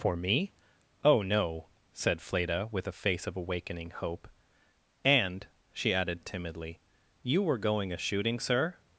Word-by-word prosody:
"For 90 - +1
me? 105 - +1 0.5
oh 145 -7 +8
no!" 95 -5 0 0.3
said - - 0
Fleda 90 +3 -1
with 95 -1 -3
a - - -4
face 90 -1 -1
of - - -5
awakening 85 -2 -5
hope; 85 0 -7 0.8
"and," 100 -9 +5 0.3
she - - +1
added 90 -2 0
timidly, 80 -2 -8 0.4
"you 160 +11 +2
were 150 - +1
going 105 -3 0
a 85 - -5
shooting, 115 +5 0
sir?" 130 +8 +1
95 Hz, 145 wpm, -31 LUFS, 85-115 Hz, 0.8 s, oh